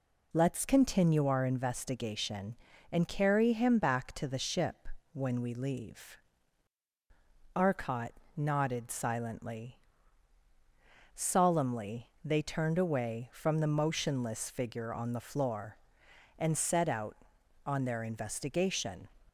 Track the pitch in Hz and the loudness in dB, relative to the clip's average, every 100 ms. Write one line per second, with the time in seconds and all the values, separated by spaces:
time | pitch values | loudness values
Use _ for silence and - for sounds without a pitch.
0 | _ _ _ 156 170 - - 269 254 - | _ _ _ 2 2 2 4 4 6 6
1 | 170 156 139 131 131 127 127 120 - 123 | 6 6 4 2 2 0 -2 -4 -6 -4
2 | 117 107 - 110 98 - - - - 170 | -4 -4 -6 -6 -8 -12 -18 -20 -4 -2
3 | 170 - 196 208 226 220 247 233 147 131 | 0 2 4 6 4 4 4 4 4 0
4 | - - 147 131 - - 147 - - - | -2 -8 -6 -4 -2 -2 -2 -4 -8 -8
5 | _ 143 135 123 120 117 135 127 107 - | _ -4 -2 -2 -2 -4 -4 -4 -8 -14
6 | - - _ _ _ _ _ _ _ _ | -20 -20 _ _ _ _ _ _ _ _
7 | _ _ _ _ - 185 185 185 - 123 | _ _ _ _ -8 2 2 2 -2 -4
8 | 117 - - - 147 143 135 123 117 - | -4 -10 -14 -4 0 2 0 -2 -6 -4
9 | 123 117 117 110 - 113 120 - _ _ | -2 -2 -4 -6 -8 -10 -12 -18 _ _
10 | _ _ _ _ _ _ _ _ _ - | _ _ _ _ _ _ _ _ _ -20
11 | - - - 196 180 165 131 120 101 120 | -20 -8 0 4 6 4 2 -2 -6 -8
12 | - _ 143 151 - - 160 165 180 139 | -12 _ 0 0 0 -2 0 2 2 0
13 | 117 113 123 - 160 156 151 151 156 - | 0 -4 -8 -4 0 2 2 2 0 0
14 | - 135 120 110 - - 120 117 113 - | -2 -2 -2 -4 -8 -6 -6 -4 -6 -4
15 | 120 120 - 143 131 107 107 - _ _ | -4 -4 -4 -2 -2 -2 -8 -14 _ _
16 | - - - - 160 151 - 170 165 113 | -20 -20 -20 -2 0 0 2 2 2 0
17 | 107 - - _ _ - - 139 127 117 | -4 -10 -20 _ _ -12 -4 -2 0 -2
18 | 113 110 107 - 143 175 190 - - 92 | -4 -4 -6 -6 -2 0 0 0 -6 -10
19 | - - _ | -16 -20 _